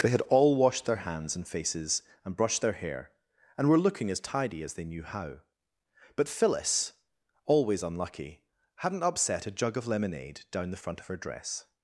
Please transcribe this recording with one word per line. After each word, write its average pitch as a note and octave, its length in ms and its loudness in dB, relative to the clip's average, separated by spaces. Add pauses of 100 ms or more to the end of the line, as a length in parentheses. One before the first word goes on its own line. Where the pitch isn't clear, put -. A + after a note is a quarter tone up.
They A#2+ 80 4
had B2 120 4
all C#3+ 340 6
washed C3 300 4
their A#2 120 2
hands E2 380 -6
and F2 120 -8
faces, D#2+ 540 -2 (240)
and F#2 100 -6
brushed A2 280 0
their A2+ 100 2
hair, C#2+ 400 -8 (460)
and C#3+ 100 2
were D#3+ 100 8
looking F3 320 2
as - 120 -2
tidy G#2 420 -4
as D2 100 -8
they E2+ 120 -6
knew E2 180 -8
how. D#2+ 360 -10 (760)
But - 140 0
Phyllis, - 640 0 (500)
always G#2+ 400 4
unlucky, E2+ 600 -6 (300)
hadn't F#3 280 -2
upset G#2+ 420 0
a G#2 60 -6
jug A2+ 240 -2
of A#2+ 120 -4
lemonade E2+ 640 -4
down F2+ 180 -2
the F#2 80 -6
front E2 240 -8
of - 60 -20
her F#2 100 -8
dress. - 480 -10 (180)